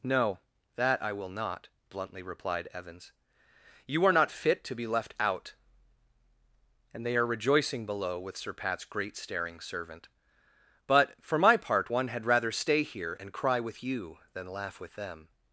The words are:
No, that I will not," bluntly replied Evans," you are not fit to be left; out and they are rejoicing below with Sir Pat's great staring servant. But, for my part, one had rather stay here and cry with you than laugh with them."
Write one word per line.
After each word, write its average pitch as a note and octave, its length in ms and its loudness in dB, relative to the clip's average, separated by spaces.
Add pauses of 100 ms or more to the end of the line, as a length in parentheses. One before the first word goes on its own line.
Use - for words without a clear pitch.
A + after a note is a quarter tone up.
No, B2 360 2 (360)
that B2+ 260 2
I G#2 120 -4
will G2 160 -6
not," F#2+ 400 -6 (200)
bluntly F#2+ 340 -8
replied F2 500 -4
Evans," F2+ 380 -12 (760)
you D#3 200 0
are F#3+ 80 8
not D#3+ 180 6
fit - 320 2
to - 120 -6
be A#2 120 -4
left; A2+ 320 0
out G#2 360 0 (1400)
and A#2 120 -10
they A#2+ 100 0
are A#2+ 100 6
rejoicing A#2 600 2
below G2 340 -2
with F#2 180 -8
Sir G2+ 160 -8
Pat's F#2 320 -4
great G#2 300 -6
staring E2+ 440 -6
servant. E2+ 480 -10 (800)
But, C#3 360 4
for - 140 0
my G3+ 180 8
part, G2+ 360 0
one B2 200 0
had A#2+ 160 -6
rather A#2 260 4
stay D3+ 320 2
here F2 320 -6
and G2 180 -12
cry B2+ 280 0
with A2+ 220 -8
you A2 360 -6 (140)
than F#2 140 -8
laugh F#2+ 340 -8
with F2+ 140 -12
them." E2+ 340 -10 (240)